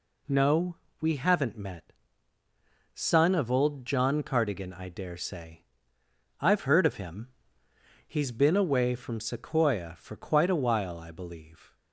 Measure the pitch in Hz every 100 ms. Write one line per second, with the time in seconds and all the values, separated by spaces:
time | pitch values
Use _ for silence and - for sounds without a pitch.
0 | _ _ - 139 139 156 180 170 _ _
1 | 156 147 156 175 127 107 98 87 _ _
2 | _ _ _ _ _ _ _ _ _ -
3 | - 165 170 185 117 127 147 143 120 131
4 | 131 151 147 127 107 98 92 90 92 87
5 | 92 87 - 90 82 80 _ _ _ _
6 | _ _ _ _ 147 202 131 160 160 -
7 | 90 87 123 _ _ _ _ _ _ -
8 | _ 151 135 117 143 190 180 131 123 123
9 | - 113 - 120 - 160 156 107 85 85
10 | - 110 - 151 180 170 123 113 92 85
11 | 82 82 87 82 78 80 - _ _